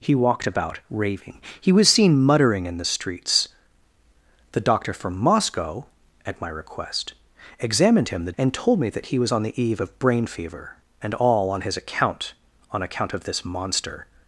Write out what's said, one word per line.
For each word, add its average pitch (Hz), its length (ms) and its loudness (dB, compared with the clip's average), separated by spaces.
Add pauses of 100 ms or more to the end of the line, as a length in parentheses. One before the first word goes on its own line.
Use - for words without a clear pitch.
He 147 140 2
walked 123 320 2
about, 85 320 -4 (100)
raving; 104 500 -6 (220)
he 185 100 4
was 202 160 6
seen 175 320 6
muttering 131 460 4
in 87 140 -8
the 85 60 -6
streets. - 640 -2 (1040)
The 113 80 0
doctor 110 320 0
from 90 220 -6
Moscow, 107 720 -2 (360)
at - 160 -8
my 85 80 -8
request, - 640 -10 (460)
examined 147 500 4
him 85 160 -6
the 90 120 -4
and 131 160 0
told 240 260 2
me 113 120 0
that - 160 -8
he 135 140 -2
was 120 120 0
on 110 120 0
the 110 160 -6
eve 113 200 0
of 98 200 -8
brain 120 280 2
fever, - 480 -12 (260)
and 107 120 -6
all 113 360 2
on 95 120 -4
his 95 160 -6
account, - 560 -4 (380)
on 104 100 -4
account - 320 -6
of 92 100 -8
this - 220 -6
monster! 90 600 -8 (220)